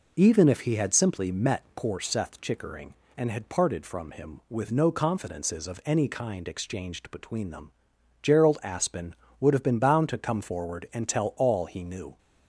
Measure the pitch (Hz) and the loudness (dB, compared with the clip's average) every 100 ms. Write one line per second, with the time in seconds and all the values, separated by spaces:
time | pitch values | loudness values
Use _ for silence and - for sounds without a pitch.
0 | _ - 202 226 156 123 - 110 101 - | _ 6 6 10 8 6 0 -2 2 4
1 | 185 - 92 92 127 123 _ - 117 92 | 2 2 -4 0 0 0 _ -6 -4 -4
2 | - 117 98 - - 117 78 76 69 - | -4 -4 -4 -8 -8 -6 -8 -12 -14 -20
3 | _ - 120 107 - - 175 87 - 90 | _ -6 -6 -6 -4 0 0 0 -6 -10
4 | 78 - 80 73 _ 110 104 120 165 160 | -10 -12 -14 -16 _ -8 -2 2 2 2
5 | 156 185 92 78 - 80 82 95 - 156 | -2 -2 -6 -8 -8 -8 -10 -8 0 0
6 | 131 - 120 95 82 - - 104 90 85 | 0 -4 -8 -8 -8 -10 -8 -8 -8 -10
7 | - - - 113 98 73 73 _ _ _ | -14 -16 -8 -6 -6 -10 -18 _ _ _
8 | _ _ - 151 156 147 101 90 - 85 | _ _ 4 6 6 4 -4 -6 -6 -6
9 | 87 - _ _ 139 135 135 117 131 160 | -10 -14 _ _ 2 4 2 2 4 4
10 | 156 117 - 110 - 87 87 87 - 117 | 2 -2 -4 -4 -4 -6 -6 -8 -10 -6
11 | 110 117 104 - 131 101 - 95 87 92 | -2 -2 -2 0 0 0 -4 -8 -10 -10
12 | 71 - _ _ | -12 -16 _ _